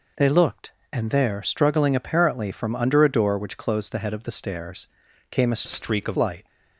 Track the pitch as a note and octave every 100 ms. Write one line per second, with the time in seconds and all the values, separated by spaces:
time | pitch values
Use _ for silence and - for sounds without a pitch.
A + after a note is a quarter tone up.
0 | _ - C#3 D#3 D#3 - - _ _ B2+
1 | A2+ C#3 B2 G2+ - - D3 D3+ C#3+ C3
2 | - E3 E3 B2+ G#2 - A2 A#2+ B2 D3
3 | D3+ B2 G2+ G2+ G#2 - - G#2+ - G#2+
4 | G#2+ G#2+ A2 - G#2 E2+ E2+ G2 - _
5 | _ _ _ - A#2+ A#2 - - - G#2
6 | G#2 F#2 F#2+ F2 _ _ _